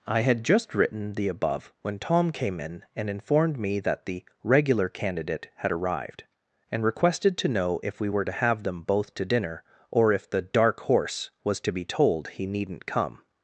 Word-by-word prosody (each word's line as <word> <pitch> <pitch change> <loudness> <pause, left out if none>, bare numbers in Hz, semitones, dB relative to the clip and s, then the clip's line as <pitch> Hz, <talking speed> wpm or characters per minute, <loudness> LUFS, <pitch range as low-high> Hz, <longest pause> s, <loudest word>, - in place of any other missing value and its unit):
I 110 +1 +2
had 115 -1 +3
just 210 - +3
written 105 -1 0
the 100 0 -1
above 90 - -2
when 105 0 -5
Tom 170 +6 +3
came 95 - -3
in 80 +3 -9
and 105 -1 -4
informed 145 +9 +2
me 100 -1 -1
that - - -2
the 90 -1 -6 0.2
"regular 130 -6 +4
candidate 90 -6 -4
had - - -1
arrived," 90 +1 -3 0.5
and 115 0 -2
requested 175 - +3
to - - +1
know 90 -7 0
if 105 - -5
we 105 -2 -1
were 100 -1 +1
to - - -4
have 115 -3 +1
them 90 -3 -4
both 100 +4 0
to 95 - -3
dinner, 95 -7 -1 0.3
or 110 -2 +6
if 100 - -3
the 95 - 0
"dark 110 +3 +3
horse" - - +1
was - - 0
to - - -2
be 90 -1 -4
told 80 -2 +2
he 95 - -6
needn't 100 -2 -5
come. - - -2
105 Hz, 195 wpm, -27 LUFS, 95-115 Hz, 0.5 s, or